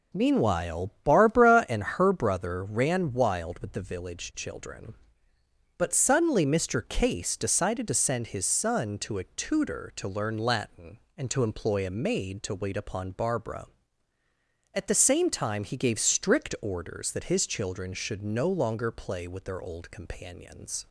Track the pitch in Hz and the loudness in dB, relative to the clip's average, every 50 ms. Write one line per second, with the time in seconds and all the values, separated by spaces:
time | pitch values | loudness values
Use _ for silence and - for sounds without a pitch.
0 | _ _ - 175 240 285 285 220 131 107 90 82 85 85 80 85 92 107 _ _ | _ _ -2 2 2 4 4 4 4 4 2 2 0 -4 -4 -4 -6 -6 _ _
1 | _ 147 147 180 214 220 - 247 240 233 233 233 226 - 120 104 104 - - - | _ 6 8 8 8 8 8 8 8 10 8 6 6 2 -2 -2 -2 -4 2 4
2 | 185 196 196 - 123 104 95 92 95 87 87 90 95 101 107 110 131 151 175 190 | 4 4 4 4 2 2 2 0 -2 -4 -4 -4 -6 -4 0 2 2 2 2 2
3 | 185 147 117 123 127 107 92 87 82 82 87 - - 92 - 110 92 - 95 87 | 0 0 2 2 2 4 2 0 -4 -6 -8 -8 -10 -8 -8 -8 -6 -6 -8 -8
4 | 87 90 87 92 - - - - - - - - - - 62 - - - 117 - | -8 -8 -10 -10 -12 -12 -10 -10 -10 -10 -10 -10 -12 -12 -14 -12 -14 -16 -16 -18
5 | - _ _ _ _ _ _ _ _ _ _ _ _ _ _ - 175 - - - | -20 _ _ _ _ _ _ _ _ _ _ _ _ _ _ -4 -2 0 2 2
6 | - - 262 330 339 330 285 202 151 135 147 165 - - - 120 - _ - - | 6 6 6 6 6 4 4 4 4 4 4 2 0 0 -2 -4 -4 _ 2 2
7 | 240 254 139 87 - - - - 110 - - - 170 202 240 254 240 - 127 - | 2 2 0 -2 -4 -4 -4 -2 0 0 2 2 2 0 0 -2 -4 -2 0 0
8 | - - 135 120 117 - - 98 92 - - - - 220 240 208 127 104 104 98 | 2 0 0 -2 -4 -4 -4 -4 -2 0 0 0 0 0 0 0 -2 -2 -4 -6
9 | - - 110 95 90 - _ - - - 311 311 285 - 80 - - - - - | -6 -6 -4 -6 -6 -8 _ -10 -4 -2 0 0 0 -2 -4 -8 -10 -12 -12 -8
10 | - 101 95 104 104 110 110 107 110 120 120 107 107 - - - 85 80 101 - | -8 -4 -4 -2 -2 -2 -2 -2 0 0 0 0 -2 -6 -14 -20 -20 -20 -20 -20
11 | _ _ _ - 143 120 - 139 120 110 107 - - 113 101 98 95 92 92 107 | _ _ _ -8 -8 -4 0 0 0 0 -2 -2 0 0 0 2 0 -2 -4 -4
12 | 147 214 247 170 98 95 95 101 - - 107 92 104 98 95 101 - - - 92 | -2 -2 -2 -2 -4 -6 -8 -10 -8 -8 -6 -4 -4 -4 -4 -6 -6 -6 -8 -6
13 | 92 92 92 - 113 117 120 113 - - - - - - _ _ _ _ _ _ | -6 -8 -6 -4 -2 -2 -2 -4 -4 -8 -10 -10 -12 -14 _ _ _ _ _ _
14 | _ _ _ _ _ _ _ _ _ _ _ _ _ _ - 196 - - 208 - | _ _ _ _ _ _ _ _ _ _ _ _ _ _ -8 -8 -2 0 2 4
15 | - - 269 330 359 339 - - 156 113 104 104 104 - 143 123 - 123 113 - | 6 6 6 4 4 2 0 0 -2 -2 -2 -2 -4 -6 -4 0 0 0 0 2
16 | - - - - - 185 240 311 - - - - - 107 92 87 85 98 - - | 0 0 0 0 2 2 2 2 2 -4 -8 -6 -4 -4 -4 -4 -6 -8 -12 -8
17 | - - - 107 - - 170 190 - - - - 104 92 92 - 92 92 92 - | -8 -6 -6 -6 -2 -2 0 0 0 -2 -2 -4 -4 -4 -4 -6 -6 -8 -6 -8
18 | - - 113 92 104 104 107 117 139 180 196 170 131 110 113 104 117 117 - - | -6 -6 -6 -6 -4 -4 -2 0 0 0 0 0 0 0 0 -2 -4 -4 -4 -6
19 | - - 98 90 87 87 90 95 - - 92 92 - 90 82 85 101 - - - | -8 -6 -6 -6 -6 -8 -10 -10 -8 -8 -8 -8 -8 -8 -10 -10 -12 -14 -14 -14
20 | 87 - - - 92 90 87 87 85 - - - 104 - - - - _ | -12 -12 -12 -12 -12 -14 -14 -16 -16 -18 -18 -18 -12 -10 -10 -10 -8 _